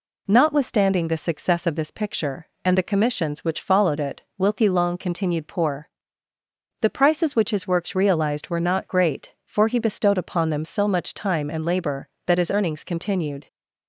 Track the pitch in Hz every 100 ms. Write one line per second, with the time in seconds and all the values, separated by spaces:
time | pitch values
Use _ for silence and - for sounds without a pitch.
0 | _ _ - 220 302 294 254 220 196 190
1 | 165 160 - 160 - 170 175 151 156 -
2 | 208 - 139 135 - _ 185 185 - 196
3 | 233 - 156 147 165 - - 190 196 147
4 | 143 - _ - 190 208 214 180 175 175
5 | 185 170 180 170 156 - 160 143 - _
6 | _ _ _ _ _ _ _ _ 220 -
7 | 285 311 311 - 214 202 - 180 - 185
8 | 202 165 151 147 - 170 170 190 - 185
9 | 175 131 - _ _ - 220 240 214 -
10 | 202 190 - 180 160 151 160 - 208 185
11 | - - 202 165 147 160 156 180 165 135
12 | - _ - 175 175 202 185 156 - 170
13 | - 190 151 143 - _ _ _